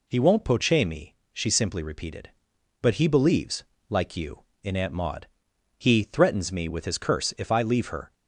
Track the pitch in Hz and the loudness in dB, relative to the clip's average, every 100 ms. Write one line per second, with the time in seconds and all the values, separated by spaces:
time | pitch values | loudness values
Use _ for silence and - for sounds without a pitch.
0 | _ 123 143 220 - 120 - 160 95 76 | _ 2 4 4 2 0 2 2 2 -4
1 | - _ _ - 110 - 107 95 78 78 | -12 _ _ -6 -2 0 0 -4 -8 -8
2 | 82 - - _ _ _ _ _ 123 107 | -10 -12 -18 _ _ _ _ _ 0 2
3 | 160 143 147 139 - - _ _ _ 101 | 2 4 4 2 -2 -10 _ _ _ -2
4 | 87 90 76 - _ _ 101 95 92 87 | -2 -6 -8 -12 _ _ -6 -4 -4 -4
5 | 82 - - _ _ _ _ _ 127 113 | -4 -6 -16 _ _ _ _ _ 4 4
6 | 101 - 180 101 85 95 82 82 92 - | 2 2 2 2 -4 -4 -4 -4 -6 -6
7 | - 90 - - 101 113 113 123 - 76 | -2 -2 -2 -8 -2 0 2 -2 -2 -10
8 | - _ | -12 _